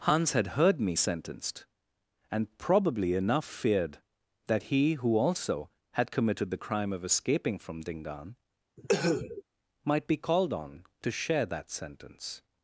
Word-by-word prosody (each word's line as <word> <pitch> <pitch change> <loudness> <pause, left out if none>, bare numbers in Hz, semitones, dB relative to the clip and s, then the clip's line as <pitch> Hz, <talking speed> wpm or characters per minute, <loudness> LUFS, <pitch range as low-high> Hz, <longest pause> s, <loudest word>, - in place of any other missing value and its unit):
Hans 160 0 +5
had - - 0
heard 170 -2 +6
me 95 -5 0
sentenced, 85 0 -1 0.7
and 110 0 -3
probably 135 - +3
enough 115 +12 +2
feared 85 -8 0 0.5
that 110 -2 +1
he 145 +3 +3
who 120 -7 +1
also 175 +11 0 0.2
had - - 0
committed 105 -4 0
the 95 - -2
crime 105 0 -3
of 90 -1 -5
escaping 90 - +2
from 80 - -11
Dingaan, 80 +3 -9 1.5
might 150 +1 +1
be 160 - +2
called 175 +2 +2
on 70 -3 -8 0.2
to - - -1
share - - 0
that - - -8
sentence. 70 -3 -9
110 Hz, 140 wpm, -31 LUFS, -, 1.5 s, heard